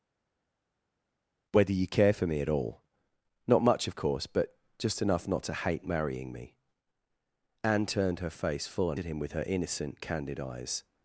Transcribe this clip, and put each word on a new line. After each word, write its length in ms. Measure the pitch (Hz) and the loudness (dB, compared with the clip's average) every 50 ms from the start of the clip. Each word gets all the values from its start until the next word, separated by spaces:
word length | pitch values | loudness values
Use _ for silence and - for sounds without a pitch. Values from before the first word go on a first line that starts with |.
| _ _ _ _ _ _ _ _ _ _ _ _ _ _ _ _ _ _ _ _ _ _ _ _ _ _ _ _ _ _ | _ _ _ _ _ _ _ _ _ _ _ _ _ _ _ _ _ _ _ _ _ _ _ _ _ _ _ _ _ _
"Whether 220 | - 104 104 92 98 | 6 6 6 6 4
you 140 | 92 95 | 0 0
care 260 | - - 113 104 101 104 | 2 6 6 8 8 6
for 140 | - 92 | 4 0
me 140 | 85 78 73 | 0 0 0
at 80 | 71 69 | 0 0
all. 320 | 78 71 62 57 - - _ _ _ _ _ _ _ _ _ _ _ _ _ | 0 0 0 -4 -8 -12 _ _ _ _ _ _ _ _ _ _ _ _ _
Not 180 | - 123 87 113 | 4 4 6 6
much, 240 | 123 113 - - | 4 4 2 -2
of 80 | 104 - | -8 -6
course, 300 | - - 73 69 67 - | -2 -2 -2 -2 -2 -6
but 320 | - _ 98 82 - _ _ _ _ _ | -2 _ 0 0 0 _ _ _ _ _
just 240 | _ - 110 - - | _ -4 -4 -2 0
enough 260 | 104 101 92 82 - | 0 0 0 0 0
not 160 | 101 92 - - | -2 -4 -4 -4
to 100 | - 80 | -6 -8
hate 320 | - - 95 85 73 - | -4 -2 -2 -2 -2 -2
marrying 460 | 85 87 80 78 71 64 64 65 64 | -4 -2 -2 -2 -2 -4 -6 -8 -10
me." 260 | 62 60 62 - _ _ _ _ _ _ _ _ _ _ _ _ _ _ _ _ _ _ _ _ _ _ - | -12 -12 -14 -16 _ _ _ _ _ _ _ _ _ _ _ _ _ _ _ _ _ _ _ _ _ _ 0
Anne 220 | 110 107 104 104 | 2 2 2 0
turned 340 | - - 104 98 92 87 85 | 0 0 0 2 0 0 -2
her 100 | 90 82 | -6 -8
face 380 | - - - 82 73 71 - | -6 -4 -4 -4 -4 -4 -8
full 220 | - - - 95 82 | -8 -2 -2 -2 0
on 100 | 73 85 | 0 -4
at 60 | 85 | -4
him 140 | 85 78 76 | -4 -4 -6
with 140 | 73 73 | -6 -4
her 100 | - 80 | -4 -6
innocent, 600 | - - 95 92 85 - - - 78 69 - _ | -2 -2 -2 -2 -2 -4 -4 -6 -6 -8 -8 _
candid 400 | - - 87 80 71 69 69 67 | -8 -6 -6 -6 -4 -6 -8 -8
eyes. 460 | 69 64 62 62 62 - - - _ _ _ _ | -8 -8 -8 -10 -10 -8 -10 -10 _ _ _ _